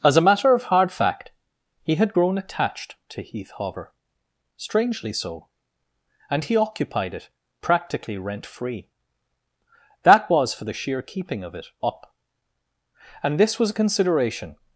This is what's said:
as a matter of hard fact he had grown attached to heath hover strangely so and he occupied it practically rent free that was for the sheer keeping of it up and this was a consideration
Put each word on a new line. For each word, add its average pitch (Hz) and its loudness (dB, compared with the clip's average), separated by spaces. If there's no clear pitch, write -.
as 143 6
a 165 8
matter 202 4
of - -4
hard 185 2
fact - -2
he 160 -2
had 196 0
grown 180 2
attached - -6
to - -12
heath 104 -12
hover 92 -8
strangely 220 -4
so 82 -10
and 143 -2
he 226 0
occupied 131 -2
it - -12
practically 156 -2
rent 101 -8
free 123 -8
that 208 8
was 139 2
for - -14
the 104 -6
sheer 131 -6
keeping 143 -8
of 87 -10
it 82 -10
up - -6
and 151 -2
this 220 2
was 214 0
a 214 -8
consideration 151 0